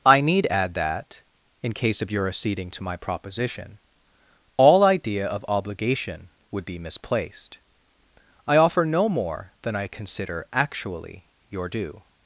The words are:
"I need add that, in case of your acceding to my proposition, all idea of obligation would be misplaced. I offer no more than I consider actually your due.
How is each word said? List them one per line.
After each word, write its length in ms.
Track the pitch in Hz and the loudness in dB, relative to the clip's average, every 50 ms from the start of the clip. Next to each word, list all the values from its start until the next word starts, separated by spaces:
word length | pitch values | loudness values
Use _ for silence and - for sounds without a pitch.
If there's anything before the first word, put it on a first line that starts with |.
| _ | _
"I 160 | 131 135 139 | 8 6 8
need 260 | 143 151 180 196 185 - | 6 2 2 2 2 2
add 240 | 92 98 95 92 87 | 0 0 0 0 -2
that, 480 | 90 80 78 80 101 - _ - - _ _ _ _ _ _ _ _ | -2 -2 -2 -2 -4 -8 _ -20 -20 _ _ _ _ _ _ _ _
in 120 | - 120 110 | -6 -6 -4
case 280 | - - 113 107 - | 0 0 0 0 0
of 80 | 110 95 | -2 -2
your 180 | 104 101 95 | -2 -2 -2
acceding 440 | 95 90 - - 110 101 92 92 87 | 0 -2 0 0 0 -2 -2 -6 -8
to 120 | - - 92 | -8 -8 -6
my 140 | 90 90 | -8 -8
proposition, 800 | 90 - - 92 85 - 101 95 113 123 127 - - 92 92 98 - _ _ _ _ _ _ _ _ _ _ _ _ _ _ _ | -6 -6 -6 -6 -6 -6 -8 -4 -4 -4 -4 -4 -10 -14 -14 -18 -20 _ _ _ _ _ _ _ _ _ _ _ _ _ _ _
all 260 | - 131 143 170 190 202 | 8 8 8 10 8 6
idea 440 | 190 190 180 - 110 104 98 98 | 4 4 2 -2 -4 -4 -2 -2
of 180 | - 98 101 - | -2 -4 -6 -2
obligation 840 | - 104 101 95 104 101 - 107 117 131 - - - 85 82 87 87 _ _ _ _ | 0 -2 0 0 -4 -6 -2 0 0 0 -2 -4 -8 -10 -12 -14 -20 _ _ _ _
would 160 | - 98 87 | -8 -8 -6
be 140 | - 90 82 | -6 -10 -8
misplaced. 800 | 82 80 - - - - 123 113 85 - - - - - - - _ _ _ _ _ _ _ _ _ _ _ _ _ _ _ _ _ | -6 -6 -8 -8 -2 -2 -2 -2 -2 -4 -8 -10 -12 -12 -14 -18 _ _ _ _ _ _ _ _ _ _ _ _ _ _ _ _ _
I 100 | - 147 | 4 6
offer 280 | 156 160 170 - 180 165 | 6 6 6 4 2 2
no 220 | 160 156 170 208 | 2 2 2 2
more 460 | 226 185 131 95 85 78 - - 92 _ _ | 2 0 -2 -2 -2 -4 -6 -10 -14 _ _
than 140 | - 117 107 | -6 -4 -4
I 120 | 101 101 | -4 -6
consider 580 | 95 - - 107 - - - 98 87 85 82 - _ | -6 -8 -6 -4 -4 -2 -2 -4 -4 -6 -8 -8 _
actually 720 | - 127 143 - - - - 104 90 82 82 82 85 92 _ _ _ _ _ _ | 0 0 0 0 -4 -8 -6 -6 -8 -8 -10 -12 -16 -18 _ _ _ _ _ _
your 200 | 101 95 90 87 | -6 -6 -6 -4
due. 320 | - 113 98 76 - - - _ _ _ _ | -4 -6 -6 -6 -10 -14 -20 _ _ _ _